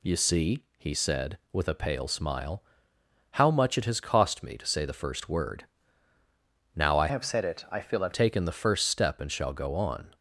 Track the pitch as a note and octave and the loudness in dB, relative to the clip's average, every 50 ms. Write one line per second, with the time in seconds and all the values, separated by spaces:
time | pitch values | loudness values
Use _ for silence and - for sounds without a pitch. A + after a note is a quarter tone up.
0 | - G2 F2+ - - - F2+ E2 D#2+ D#2+ - - _ _ _ _ - D2+ D2 - | 0 0 0 2 2 2 2 2 2 2 0 -2 _ _ _ _ -6 -4 -4 -2
1 | - - D2 C2 C2 D2 F#2+ - _ _ - F#2+ F2 - - - - - C#2+ C2 | 0 0 0 -2 -2 -6 -8 -12 _ _ -4 -2 -2 -2 -2 -2 -2 -4 -2 -2
2 | C2 - - - D#2+ D2+ C2+ C2 C2+ D2+ F#2 A2 _ _ _ _ _ _ _ _ | -4 -6 -6 -4 -4 -4 -4 -4 -4 -6 -8 -8 _ _ _ _ _ _ _ _
3 | _ _ _ _ _ _ - - C#3 D#3 D#3 C#3+ B2+ B2+ - C3 A2+ A#2+ A2+ - | _ _ _ _ _ _ 4 4 6 6 6 4 2 2 2 0 0 0 -2 -2
4 | - - - A2 G2+ - - - - - - - - - - D#2 D2+ C2+ B1+ - | -2 4 6 6 6 6 2 -8 -10 -12 -12 -8 -6 -4 -2 -2 -2 -4 -4 -6
5 | - C#2 B1+ - - - D#2 E2 C#2+ A1+ G1+ - - _ _ _ _ _ _ _ | -6 -6 -6 -6 -6 -2 -2 -2 -2 -2 -6 -12 -14 _ _ _ _ _ _ _
6 | _ _ _ _ _ _ _ _ _ _ _ _ _ _ _ - D2+ D2 D2 D2+ | _ _ _ _ _ _ _ _ _ _ _ _ _ _ _ 0 2 4 4 4
7 | D2+ - C#3 B2+ - - - A2+ F#2+ F2 E2 - - - F#2 G#2 - - - G#2 | 4 2 0 -2 -4 -2 -2 0 -2 -2 -4 -6 -10 -8 -8 -8 -4 -2 -2 -2
8 | F#2+ F2+ - - A#2 A2+ - G2+ F2 E2+ - - - A2 G2+ - - - - - | -2 -2 2 2 2 2 2 0 -2 -2 -4 -2 0 0 2 2 0 -2 0 2
9 | - D2 - - C#2+ D2 - - D2+ C2 C#2+ C#2+ C#2 C#2+ C#2 F2 G#2+ D#2+ A#1+ - | 0 0 0 -4 -8 -6 -4 -4 -4 -4 -4 -4 -4 -4 -2 -2 -2 -2 -4 -6
10 | - - - _ | -10 -16 -20 _